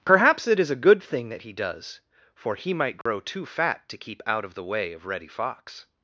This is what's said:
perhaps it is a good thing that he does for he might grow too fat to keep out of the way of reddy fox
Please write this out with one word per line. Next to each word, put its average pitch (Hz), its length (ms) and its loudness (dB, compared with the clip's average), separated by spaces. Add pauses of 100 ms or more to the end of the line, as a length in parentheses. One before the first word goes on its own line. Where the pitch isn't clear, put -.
perhaps 226 440 6
it 220 120 2
is 151 120 0
a 135 40 0
good 185 280 6
thing 120 260 -8
that 110 140 -12
he 107 100 -16
does 92 480 -8 (340)
for 110 200 -4
he 180 180 -6
might 139 240 -2
grow 107 240 -2
too - 240 -10
fat - 460 -4
to - 80 -14
keep - 280 -14
out 110 200 -2
of 90 80 -16
the 95 100 -10
way 92 300 -4
of 82 100 -18
reddy 90 240 -6
fox - 580 -10 (180)